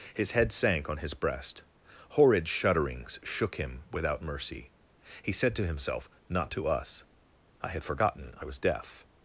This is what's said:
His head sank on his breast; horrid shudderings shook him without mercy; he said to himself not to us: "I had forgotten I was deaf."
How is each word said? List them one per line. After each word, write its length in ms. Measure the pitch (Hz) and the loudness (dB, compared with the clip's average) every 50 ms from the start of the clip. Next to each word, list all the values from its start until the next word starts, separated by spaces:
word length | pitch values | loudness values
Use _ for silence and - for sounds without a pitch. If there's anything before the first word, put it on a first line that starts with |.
| - - - | -20 -8 -2
His 180 | - 107 - | -2 -2 2
head 200 | - 120 117 113 | 4 4 4 4
sank 380 | - - - 110 90 76 71 - | 4 2 4 2 2 0 -2 -4
on 80 | 76 | -6
his 160 | 73 82 73 71 | -4 -4 -6 -4
breast; 500 | - - 78 65 - - - - - - - _ _ _ - - - - - | 0 0 -2 0 -2 -6 -8 -8 -10 -16 -20 _ _ _ -20 -20 -20 -20 -2
horrid 360 | - - 147 135 110 90 80 | 6 8 8 8 8 6 4
shudderings 720 | 80 - - - 101 90 80 73 67 62 64 57 - - - - | 0 -2 2 4 4 4 4 2 0 -4 -8 -8 -10 -10 -8 -8
shook 320 | - - - 113 101 - | -8 -2 -2 -2 -2 -2
him 280 | - 76 64 64 65 - - | -6 -6 -6 -8 -12 -12 -8
without 300 | - 82 80 76 73 - | -4 -2 0 0 0 -2
mercy; 500 | 85 78 71 71 - - - 57 - - _ _ _ _ _ _ _ - - - | -4 -6 -4 -4 -4 -4 -6 -8 -14 -16 _ _ _ _ _ _ _ -20 -20 -8
he 100 | - - | -4 -2
said 240 | 98 - - 123 113 | 0 2 2 2 2
to 100 | - 101 | 0 -2
himself 440 | 85 80 71 - - 62 58 - - _ - _ | -2 0 -2 -2 -2 -2 -4 -6 -12 _ -20 _
not 220 | _ 87 90 78 - | _ -2 -2 -2 -2
to 140 | - - - | -4 -2 0
us: 380 | 80 76 62 - - - - - _ _ _ _ _ _ _ _ _ _ _ | 0 0 0 -2 -6 -8 -8 -10 _ _ _ _ _ _ _ _ _ _ _
"I 60 | - | -10
had 160 | - 90 80 - | -6 -6 -6 -4
forgotten 500 | - 73 69 110 - - - 65 58 55 | -4 0 2 2 0 0 -4 -14 -14 -12
I 80 | - | -12
was 180 | - 71 69 - | -12 -10 -8 0
deaf." 460 | - 90 - - - - - - - _ _ _ | 2 2 2 0 -6 -12 -18 -18 -20 _ _ _